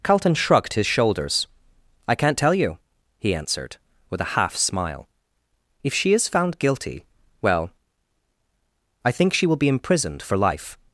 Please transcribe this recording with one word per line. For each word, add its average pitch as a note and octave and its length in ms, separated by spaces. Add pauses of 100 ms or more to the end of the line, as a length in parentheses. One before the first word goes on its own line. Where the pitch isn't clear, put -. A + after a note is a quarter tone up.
Calton G3 300
shrugged - 400
his G#2+ 140
shoulders. F#2 600 (600)
'I A#2 80
can't D3 220
tell D#3 160
you,' A#2+ 240 (400)
he G2+ 160
answered, C#2+ 420 (340)
with F2 120
a - 140
half F#2+ 200
smile; E2 520 (760)
'if C#3 100
she F#3+ 200
is A3+ 140
found F3+ 300
guilty - 460 (380)
well E2+ 280 (1300)
I B2 100
think F#3 200
she - 140
will D#3+ 100
be C#3+ 140
imprisoned B2+ 520
for - 140
life. F#2+ 420 (160)